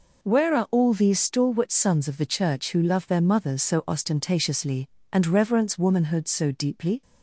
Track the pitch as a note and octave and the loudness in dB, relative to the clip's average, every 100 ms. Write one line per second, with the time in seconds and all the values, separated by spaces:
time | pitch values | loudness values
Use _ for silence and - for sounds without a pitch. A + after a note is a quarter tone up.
0 | _ _ G3 B3 E4 C#4+ G3+ A#3+ B3 G3 | _ _ 0 2 2 0 0 2 2 4
1 | G3+ F#3+ - B3 B3+ A3+ - - G3+ D#3+ | 2 2 0 0 0 0 0 0 2 2
2 | C#3+ C#3 D3+ - F3+ C3+ - F3 E3+ F#3 | 0 -4 -6 -2 -2 -2 -2 0 0 0
3 | - F3 F3 G#3+ D3+ C3+ - D#3+ - D#3 | 0 0 2 0 -2 -4 -2 -2 -2 -6
4 | - D3+ - F3 - C#3+ C#3+ C3 C3+ - | -2 -4 -2 -2 -2 -4 -4 -6 -8 -16
5 | - F#3+ E3 G3 G#3+ A#3 G#3 - F#3 F#3+ | -2 0 2 2 2 0 0 0 0 2
6 | D#3 E3 D#3 - D3+ C3+ C#3+ - E3 A#3+ | 0 -2 -2 -2 -2 -2 -6 -4 -4 -4
7 | _ _ | _ _